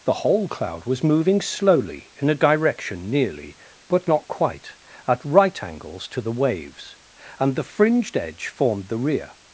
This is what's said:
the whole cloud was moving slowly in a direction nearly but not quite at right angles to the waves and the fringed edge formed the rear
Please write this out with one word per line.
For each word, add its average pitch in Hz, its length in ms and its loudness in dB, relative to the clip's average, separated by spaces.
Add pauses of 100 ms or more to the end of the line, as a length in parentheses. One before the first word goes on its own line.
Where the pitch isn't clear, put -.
the - 100 0
whole 190 340 2
cloud 85 380 -6
was 127 180 -2
moving 160 380 4
slowly 123 720 0
in 139 140 0
a 156 60 2
direction 147 760 0
nearly 78 440 -2 (320)
but 180 200 0
not 156 200 2
quite - 480 -4 (320)
at 127 160 2
right 185 380 4
angles 78 460 -12
to - 140 -8
the 110 100 -6
waves 110 680 -4 (420)
and 135 160 0
the 139 80 -4
fringed 226 540 0
edge 85 300 -6
formed 101 420 -2
the 113 80 -4
rear 135 360 -2 (220)